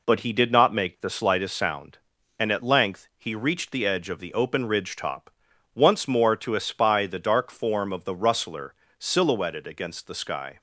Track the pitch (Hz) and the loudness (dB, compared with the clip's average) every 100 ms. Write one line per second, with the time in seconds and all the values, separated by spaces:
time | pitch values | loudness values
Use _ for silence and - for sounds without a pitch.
0 | - 110 120 110 120 120 123 107 92 _ | 2 2 2 0 4 6 6 4 -4 _
1 | 95 - 101 92 95 - 92 73 76 - | -8 0 2 2 0 -2 -4 -4 -12 -20
2 | _ _ _ - 107 104 120 139 104 92 | _ _ _ -4 -2 0 2 2 2 -2
3 | _ _ 117 107 131 175 - 127 101 95 | _ _ -10 -4 -4 -4 -6 -4 -2 -2
4 | 87 80 87 107 127 135 117 104 92 - | -4 -10 -6 -2 0 -2 0 -2 -2 -8
5 | 73 67 _ _ _ _ _ 113 151 208 | -8 -8 _ _ _ _ _ 4 4 4
6 | - 123 113 107 - 107 - - 110 104 | -2 2 4 2 -2 -4 -4 0 2 2
7 | 101 90 107 113 123 - 117 107 98 92 | 0 -2 2 0 0 -6 -2 -2 -2 -6
8 | - 90 113 113 - 80 69 _ _ _ | -6 0 0 0 -6 -10 -12 _ _ _
9 | - 180 175 110 87 76 76 76 87 - | -2 0 2 2 -2 -4 -12 -10 -10 -10
10 | - 87 - 76 67 - | -12 -12 -8 -8 -8 -14